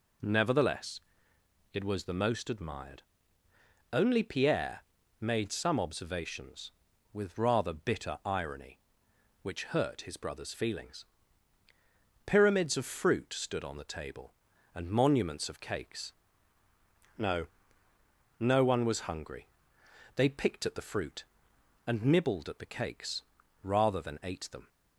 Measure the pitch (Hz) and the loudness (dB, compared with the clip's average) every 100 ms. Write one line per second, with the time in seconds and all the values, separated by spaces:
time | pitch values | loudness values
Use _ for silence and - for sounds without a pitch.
0 | _ _ 104 110 110 131 117 67 - - | _ _ 2 4 6 4 4 0 -8 -14
1 | _ _ _ _ _ _ _ 101 98 95 | _ _ _ _ _ _ _ -4 -2 -2
2 | - 90 104 117 - 113 82 71 67 67 | -2 0 0 0 -4 -6 -6 -8 -12 -18
3 | _ _ _ _ _ _ _ _ _ 131 | _ _ _ _ _ _ _ _ _ 2
4 | 226 240 - 131 135 110 69 - _ _ | 4 4 2 2 4 4 0 -8 _ _
5 | _ _ 110 113 101 - 170 143 85 - | _ _ 0 0 0 -2 0 0 0 -4
6 | 87 87 80 - 65 - - _ _ _ | -6 -6 -6 -10 -14 -14 -16 _ _ _
7 | _ 104 98 - 117 117 90 78 - 107 | _ -8 -6 0 4 4 2 -2 -2 -2
8 | - 73 98 95 80 67 65 - _ _ | -4 -6 -2 -2 -2 -8 -14 -20 _ _
9 | _ _ _ _ 101 87 - 165 85 - | _ _ _ _ -10 -8 -2 -2 -2 -6
10 | - - 90 - - - 117 92 62 - | -12 -8 -8 -8 -10 -4 -2 -2 -10 -18
11 | - _ _ _ _ _ _ _ _ _ | -20 _ _ _ _ _ _ _ _ _
12 | _ _ - 202 208 196 170 135 127 - | _ _ 2 6 6 4 0 -2 -4 0
13 | 185 98 - - - 85 76 71 73 - | 2 2 0 -10 -6 -6 -6 -10 -10 -8
14 | 69 65 64 _ _ _ _ 87 85 110 | -8 -10 -16 _ _ _ _ -10 -2 4
15 | 139 139 87 73 - - - 87 65 - | 6 6 2 -4 -10 -10 -8 -8 -8 -12
16 | - _ _ _ _ _ _ _ _ _ | -14 _ _ _ _ _ _ _ _ _
17 | _ - 98 87 82 _ _ _ _ _ | _ -4 0 0 -2 _ _ _ _ _
18 | _ _ _ _ 120 131 127 123 117 107 | _ _ _ _ 2 4 6 4 2 0
19 | - 80 76 64 - _ _ _ _ - | -4 -6 -8 -12 -14 _ _ _ _ -20
20 | - - 139 - - - - - - 107 | -8 2 2 4 0 0 -6 -6 -4 -4
21 | 80 - - _ _ _ _ _ - 117 | -4 -10 -18 _ _ _ _ _ -4 2
22 | 123 170 151 92 - - - - 101 - | 4 4 4 -2 -6 -12 -12 -6 -6 -6
23 | - - _ _ _ _ 95 101 110 95 | -10 -10 _ _ _ _ 0 4 4 2
24 | 78 73 92 92 - 65 - _ _ | -6 -8 -8 -8 -10 -12 -18 _ _